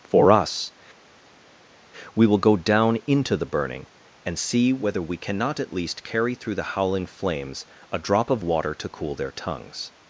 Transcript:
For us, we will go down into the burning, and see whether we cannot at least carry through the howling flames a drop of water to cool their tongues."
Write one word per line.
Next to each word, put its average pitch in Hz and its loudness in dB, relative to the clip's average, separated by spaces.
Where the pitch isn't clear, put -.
For 92 6
us, 98 2
we 113 8
will 104 6
go 107 6
down 107 4
into 139 2
the 80 -4
burning, 67 -6
and 85 -4
see 123 2
whether 104 -2
we 85 -4
cannot 110 -4
at - -6
least 87 -6
carry 117 -2
through 110 -6
the 90 -6
howling 95 -2
flames 71 -6
a 92 -4
drop 101 0
of 110 -2
water 80 -2
to - -10
cool 76 -6
their 69 -6
tongues." - -10